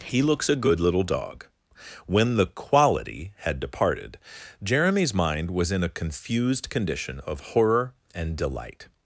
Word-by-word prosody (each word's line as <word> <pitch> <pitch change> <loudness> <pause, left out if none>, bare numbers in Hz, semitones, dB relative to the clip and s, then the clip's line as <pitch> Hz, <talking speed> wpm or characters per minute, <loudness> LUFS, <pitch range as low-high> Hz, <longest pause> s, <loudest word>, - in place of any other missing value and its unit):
He 125 - +1
looks 150 0 +2
a - - +5
good 85 - +2
little 90 +2 +2
dog." 90 - -5 0.6
When 110 +6 +3
the 100 -4 +4
"quality" 100 - +1
had 80 -5 -4
departed, - - -2 0.4
Jeremy's 155 - +3
mind 85 -2 -1
was 90 0 -1
in 95 -2 0
a 85 - -1
confused 120 - -2
condition 65 +1 -4
of - - -8
horror 115 +3 +2 0.2
and 80 -2 -6
delight. 65 -3 -7
95 Hz, 145 wpm, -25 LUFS, 85-125 Hz, 0.6 s, a